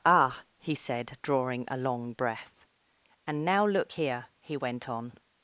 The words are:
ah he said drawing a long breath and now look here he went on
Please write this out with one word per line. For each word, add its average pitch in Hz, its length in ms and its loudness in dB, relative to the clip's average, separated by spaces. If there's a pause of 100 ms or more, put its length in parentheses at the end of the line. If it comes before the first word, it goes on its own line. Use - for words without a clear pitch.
ah 156 380 6 (140)
he - 160 -4
said 120 480 -6
drawing 127 460 0
a 131 100 -4
long 123 360 -4
breath - 520 -4 (640)
and 151 180 -2
now 196 220 4
look 196 260 0
here 127 360 -2 (120)
he - 160 -8
went 123 320 -4
on 117 260 -6 (300)